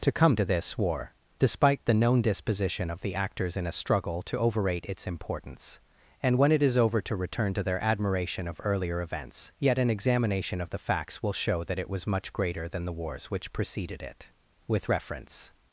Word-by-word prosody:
To - - +3
come 165 -5 +6
to 105 - +2
this 90 -2 +2
war: - - -1 0.2
despite 140 -1 +4
the 115 - +5
known 120 +2 +5
disposition 100 -5 0
of 85 +1 -7
the 100 - -3
actors 95 -2 -2
in 90 -3 -2
a - - -2
struggle 85 +1 0
to - - -4
overrate 105 -6 0
its 95 -2 -4
importance, 85 -3 -6 0.4
and 125 0 +4
when 140 +2 +7
it 155 -2 +5
is 135 -3 +5
over 115 -3 +4
to 110 - -2
return 95 +2 -2
to - - -1
their 95 0 -1
admiration 95 -5 0
of 85 -2 -8
earlier 95 -4 0
events, 85 -1 -4
yet 130 -2 +3
an 125 -2 +3
examination 105 -4 +1
of 90 -1 -6
the - - -6
facts - - -1
will - - -1
show 85 -1 +1
that 95 - -3
it 95 - -4
was 95 -1 -4
much 95 -2 -2
greater 85 -4 -2
than 85 0 -5
the 85 -2 -6
wars 80 -1 -6
which - - -5
preceded - - -2
it. - - -13 0.4
With - - -1
reference - - -2
95 Hz, 200 wpm, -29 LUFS, 90-115 Hz, 0.4 s, when